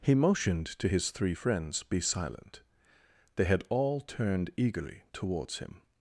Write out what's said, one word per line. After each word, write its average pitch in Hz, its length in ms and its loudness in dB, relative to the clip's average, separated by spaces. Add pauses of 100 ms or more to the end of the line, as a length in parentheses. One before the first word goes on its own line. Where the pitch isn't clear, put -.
He 135 140 6
motioned 135 500 2 (140)
to - 80 0
his 92 260 2
three 92 240 0
friends 82 500 -2
be 92 180 0
silent. - 600 -6 (760)
They 98 80 4
had 92 240 2
all 139 320 0
turned 95 560 -2
eagerly 110 460 -2 (100)
towards 90 460 -4
him. - 220 -12 (200)